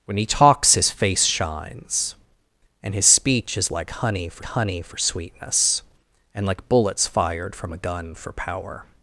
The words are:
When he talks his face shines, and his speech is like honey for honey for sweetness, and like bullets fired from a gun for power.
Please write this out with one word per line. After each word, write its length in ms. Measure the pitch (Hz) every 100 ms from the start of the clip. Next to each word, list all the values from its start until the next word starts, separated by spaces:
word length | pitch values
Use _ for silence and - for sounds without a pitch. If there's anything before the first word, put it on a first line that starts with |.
When 120 | - 101
he 80 |
talks 480 | 110 - 143 135 -
his 160 | - -
face 360 | - 101 90
shines, 880 | - - 80 78 82 - - - - - _ _ _ _ _ _
and 140 | 104
his 100 | 98
speech 500 | - - 139 127 -
is 140 | - 92
like 220 | 85 -
honey 380 | - 120 95 85
for 160 | -
honey 380 | - 123 104 87
for 160 | 80 -
sweetness, 840 | - 90 85 - - - - - - _ _ _ _
and 120 | 104 98
like 220 | 95 -
bullets 380 | 123 101 - -
fired 480 | 107 85 85 92 -
from 180 | 95
a 40 | 90
gun 360 | 90 87 82
for 180 | 80 -
power. 540 | - - 92 90 - - _